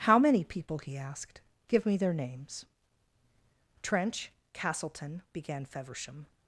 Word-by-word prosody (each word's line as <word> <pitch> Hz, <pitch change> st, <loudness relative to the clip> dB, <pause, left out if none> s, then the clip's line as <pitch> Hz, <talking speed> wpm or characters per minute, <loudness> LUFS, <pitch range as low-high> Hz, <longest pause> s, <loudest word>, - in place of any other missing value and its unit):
How 220 Hz, -1 st, +12 dB
many 255 Hz, -, +8 dB
people?" 160 Hz, -1 st, -6 dB
he 140 Hz, -1 st, -9 dB
asked. 135 Hz, +1 st, -9 dB, 0.3 s
"Give 230 Hz, -2 st, +5 dB
me 205 Hz, -2 st, +5 dB
their 190 Hz, -2 st, +3 dB
names." 135 Hz, -1 st, -6 dB, 1.2 s
"Trench, 205 Hz, +2 st, +1 dB, 0.2 s
Castleton," 160 Hz, -1 st, -4 dB
Began 150 Hz, -5 st, -6 dB
Feversham. 135 Hz, +1 st, -9 dB
155 Hz, 120 wpm, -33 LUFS, 140-195 Hz, 1.2 s, How